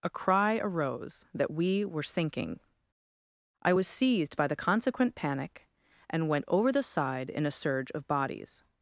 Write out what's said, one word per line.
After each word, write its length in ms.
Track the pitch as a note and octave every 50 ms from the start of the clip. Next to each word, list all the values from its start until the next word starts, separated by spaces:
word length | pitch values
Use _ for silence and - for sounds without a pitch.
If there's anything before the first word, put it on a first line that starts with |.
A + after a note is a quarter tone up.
| -
A 60 | F3
cry 480 | - - - - F#3+ G3 G3+ G#3+ A3
arose 680 | A3 - G#3 F3+ E3 D3 C3+ B2 B2 - - - - - _ -
that 180 | - C#3+ -
we 320 | D3+ D#3 F3 F#3 F#3+ G3+ G#3
were 200 | G3 E3 D3+ C#3+
sinking. 560 | - - F3+ E3 D3+ - C3 - D#2+ E2+ - _ _ _ _ _ _ _ _ _ _ _ _ _ _ _ _ _ _ _ _
I 120 | - F3+
was 160 | F3+ F#3 F#3 -
seized 480 | - - C4 C4 B3 G3 D3+ D3 -
by 100 | - D3
the 80 | C#3+ D3+
consequent 640 | - - F3 F#3+ A#3 - C4+ - - B3+ A#3+ -
panic, 500 | - - D3 C#3 C3+ C#3+ F3+ _ - _ _ _ _ _ _ _ _ _ -
and 200 | - E3 D#3+ D#3
went 160 | D3+ D3 C#3
over 260 | - - F#3 A3+ C4+
the 120 | B3+ C#4 C4+
side 440 | - - F3 C#3+ C3 C3 C3 C3 C3
in 180 | - - D3+
a 40 | D3
surge 400 | - - - D3+ C3+ C3 C3 -
of 140 | - D3+ C#3+
bodies. 560 | - D3 C#3 C3+ C3 - - - - - - _ _ _ _